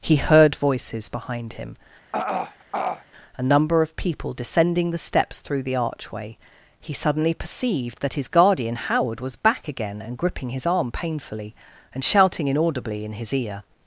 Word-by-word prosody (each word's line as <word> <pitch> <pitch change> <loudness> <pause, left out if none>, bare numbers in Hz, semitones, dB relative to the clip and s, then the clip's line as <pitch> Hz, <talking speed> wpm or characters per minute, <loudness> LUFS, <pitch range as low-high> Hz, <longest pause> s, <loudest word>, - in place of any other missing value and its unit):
He 155 - +3
heard 155 0 +6
voices 125 -6 +3
behind 120 -1 -7
him, - - -13 1.6
a 125 - -7
number 155 +5 +3
of 160 0 -3
people 170 -7 -6
descending 170 +7 +2
the 170 - -4
steps - - +4
through 140 -2 -5
the 130 0 -5
archway; 115 -3 -6 0.4
he 150 - -10
suddenly 155 +3 +1
perceived 140 - +1
that 140 -2 -3
his 140 -3 0
guardian 170 - +3
Howard 115 0 -3
was 130 0 -3
back 220 -4 0
again 110 -7 -7
and 120 +2 -10
gripping 170 -7 -4
his 130 +1 0
arm 170 -8 -1
painfully, 115 -10 -8 0.4
and 135 - -7
shouting 190 -3 +4
inaudibly 135 -8 -2
in 105 - -9
his 110 +1 0
ear. 105 -7 -5
135 Hz, 155 wpm, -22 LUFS, 120-160 Hz, 1.6 s, heard